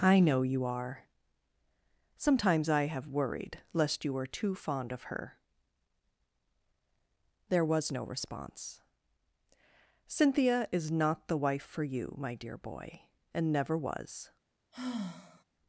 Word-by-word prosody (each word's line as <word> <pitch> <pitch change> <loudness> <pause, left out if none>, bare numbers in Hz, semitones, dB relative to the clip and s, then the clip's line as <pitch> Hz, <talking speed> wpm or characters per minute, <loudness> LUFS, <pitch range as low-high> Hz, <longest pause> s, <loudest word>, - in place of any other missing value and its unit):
"I 190 +1 +9
know 150 -8 +7
you 130 0 +1
are. 125 +1 -5 1.1
Sometimes 195 - +4
I 150 -2 +4
have 145 -2 -5
worried 140 -3 -3
lest 150 -3 +2
you 145 -3 -1
were 130 0 -2
too 190 +8 -2
fond 135 -8 -4
of 125 - -7
her." - - -8 2.1
There 175 -2 +5
was 155 -1 +2
no - - -3
response. - - -7 1.3
"Cynthia 260 -5 +5
is 170 -3 0
not 155 0 +1
the 165 - +1
wife 140 -1 +1
for 155 - -5
you, 130 -5 -4
my 135 -4 -4
dear 115 -1 -10
boy, - - -12 0.2
and 165 -2 +1
never 150 +2 +2
was. - - -6
150 Hz, 120 wpm, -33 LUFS, 135-170 Hz, 2.1 s, I